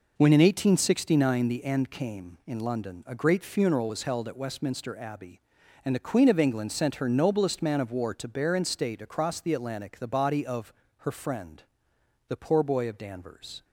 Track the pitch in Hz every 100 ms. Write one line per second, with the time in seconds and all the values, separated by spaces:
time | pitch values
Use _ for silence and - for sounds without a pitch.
0 | _ _ 147 151 175 - 208 180 - 180
1 | - 156 135 123 120 120 139 135 127 -
2 | 123 101 87 87 - 113 117 117 98 90
3 | - 123 151 185 - - 196 139 113 107
4 | 143 120 113 123 135 - 143 127 127 107
5 | 113 107 90 87 _ _ _ _ 131 127
6 | - 226 269 175 143 110 107 - 151 -
7 | 127 123 175 202 190 - 160 147 120 123
8 | 117 101 123 135 156 185 175 - 127 110
9 | 107 - 160 165 170 143 120 110 101 -
10 | 120 131 139 147 131 120 104 _ _ _
11 | 151 - 156 120 85 78 _ _ _ _
12 | _ _ _ 123 - 156 147 131 117 107
13 | 101 92 85 - - - _